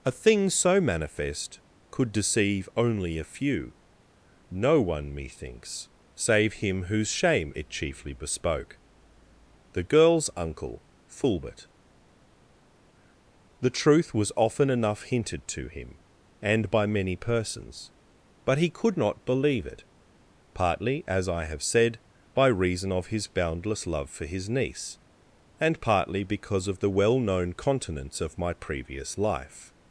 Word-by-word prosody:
A 130 - +1
thing 200 - +5
so 180 +3 +5
manifest 75 - -3 0.3
could 130 -4 -1
deceive 100 -2 +2
only 100 -9 0
a - - -5
few, 135 - -4 0.7
no 100 - +4
one, 75 - -3
methinks, 65 -3 -11 0.3
save 105 -1 +4
him 95 -3 -2
whose 110 +3 0
shame - - +2
it - - -9
chiefly 70 +1 -7
bespoke, - - -4 0.9
the 90 - -2
girl's 160 - +6
uncle, 80 -3 -8 0.2
Fulbert. - - -3 1.9
The 125 - +2
truth 150 +5 +4
was 105 -3 0
often 130 +5 +3
enough 110 -4 0
hinted 120 -5 -4
to - - -6
him, - - -15 0.4
and 105 -1 +2
by 105 -2 +3
many 95 -3 -1
persons, 115 +2 -4 0.5
but 130 - +3
he 170 +1 +3
could 230 +3 0
not 105 -7 0
believe 130 -3 +1
it, - - -15 0.7
partly, 135 +7 0
as 95 0 0
I 85 -2 -2
have 80 -2 -9
said, 115 +7 +3 0.3
by 135 +1 +6
reason 95 -4 +1
of 90 -1 -2
his 110 -2 -3
boundless 90 +3 -2
love 75 -6 -4
for - - -9
his 95 +3 -7
niece, 130 +3 -3 0.6
and 160 +1 +2
partly 100 -4 +1
because 100 -1 -3
of 95 -2 -3
the 100 - +2
well 100 +6 +4
known 90 -6 0
continence 85 - -3
of - - -6
my 85 0 -1
previous 75 -6 -8
life. - - -4
105 Hz, 135 wpm, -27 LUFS, 90-125 Hz, 1.9 s, girl's